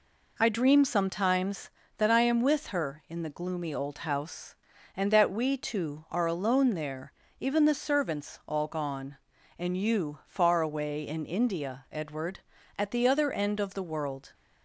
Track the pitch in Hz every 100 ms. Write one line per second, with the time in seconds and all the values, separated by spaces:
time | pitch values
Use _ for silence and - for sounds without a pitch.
0 | _ _ _ - 226 220 254 285 269 208
1 | 190 190 190 185 190 196 - _ _ -
2 | 214 226 240 240 254 302 - 185 147 147
3 | _ 170 160 - 180 180 170 135 143 143
4 | 170 143 151 - - - _ _ - -
5 | 202 214 202 202 254 269 - 202 160 147
6 | 156 175 165 170 202 262 262 180 147 131
7 | 139 _ _ _ 262 302 302 294 - 285
8 | 208 147 - - - 151 151 160 147 135
9 | 135 143 _ _ _ - 180 180 208 226
10 | 151 151 _ - 170 175 160 151 151 147
11 | 151 160 151 185 240 180 139 131 - 156
12 | 151 151 165 190 _ _ - - 202 240
13 | 247 277 294 - 202 208 202 196 180 156
14 | 143 135 - _ _ _